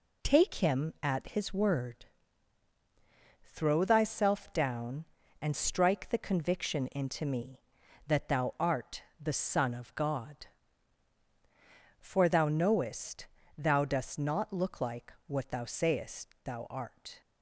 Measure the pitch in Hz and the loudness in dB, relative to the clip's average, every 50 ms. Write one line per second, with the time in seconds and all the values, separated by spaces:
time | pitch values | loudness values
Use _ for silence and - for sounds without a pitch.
0 | _ _ _ _ _ - 277 311 370 - - - - 160 131 131 151 160 - _ | _ _ _ _ _ 6 6 6 6 6 2 0 2 2 2 2 -2 -4 -6 _
1 | - 147 135 135 - - - 208 196 - - 190 208 208 175 127 123 123 117 _ | -2 -2 -2 -2 -4 -4 -4 -4 -4 -2 -2 0 2 2 2 0 -2 -6 -10 _
2 | - _ _ _ _ _ _ _ _ _ _ _ _ _ _ _ _ _ _ _ | -20 _ _ _ _ _ _ _ _ _ _ _ _ _ _ _ _ _ _ _
3 | _ _ _ _ - - _ _ - - - - 156 151 147 165 185 190 226 220 | _ _ _ _ -20 -20 _ _ -20 -20 -8 -2 0 2 2 2 4 4 4 4
4 | 220 - - - 208 196 202 - - - - 175 143 131 120 117 117 120 131 151 | 4 0 0 0 2 2 2 0 -4 -6 -2 -2 0 0 -2 -4 -6 -6 -6 -8
5 | 160 _ _ _ _ _ _ - - 151 143 - - - - - 180 180 202 - | -10 _ _ _ _ _ _ -6 -4 -4 -2 -2 -4 -4 2 4 4 4 4 0
6 | - - - 226 - - 190 175 147 175 180 - - - - 147 131 - - 139 | -2 -4 -4 -4 0 0 0 0 2 0 -2 -2 -2 -4 -2 -2 -2 -2 -2 -4
7 | 139 131 - - 156 143 135 120 120 143 131 _ _ _ _ _ _ - - - | -4 -4 -4 -4 -4 -2 -2 -4 -6 -8 -16 _ _ _ _ _ _ -20 -20 -20
8 | - - - 143 - - 151 127 127 117 - - 165 175 156 123 - _ - - | -2 0 0 0 2 0 0 0 0 -2 -2 -2 0 0 0 -2 -4 _ -16 -16
9 | - _ _ _ 147 151 143 - - - - 175 139 123 120 120 120 - _ - | -16 _ _ _ -4 -4 -2 -2 -4 -2 0 2 2 2 -2 -6 -10 -12 _ -2
10 | 151 151 156 127 113 151 147 _ - - _ _ _ _ _ _ _ _ _ _ | 0 0 0 -2 -6 -10 -16 _ -20 -20 _ _ _ _ _ _ _ _ _ _
11 | _ _ _ _ _ _ _ _ _ _ _ _ _ - - - - - _ _ | _ _ _ _ _ _ _ _ _ _ _ _ _ -20 -20 -20 -20 -20 _ _
12 | - - - 190 180 165 175 165 156 147 151 156 165 202 226 185 127 110 - - | -20 -2 2 4 4 6 6 4 4 4 2 2 4 4 2 2 0 -2 -6 -10
13 | - - - - - - _ _ _ - - - 143 160 143 143 143 131 143 131 | -12 -12 -12 -14 -16 -20 _ _ _ -20 -16 -2 2 4 4 4 4 2 0 -2
14 | - - - - 143 147 151 156 - - 196 180 180 185 - - 131 120 120 120 | -2 -4 -6 -4 -2 0 0 -2 -2 -4 -2 -2 -2 -2 -2 -4 -4 -4 -4 -10
15 | _ - - - _ - 139 139 127 - - 123 120 - - - 165 165 151 110 | _ -16 -20 -20 _ -4 -4 -4 -4 -4 -6 -6 -6 -8 -4 0 2 2 2 0
16 | 110 - - - - _ - _ _ 139 123 117 - - - 131 123 113 _ _ | -4 -10 -14 -16 -16 _ -20 _ _ -10 -8 -8 -10 -8 -8 -8 -8 -10 _ _
17 | _ - - - _ _ _ _ | _ -18 -18 -18 _ _ _ _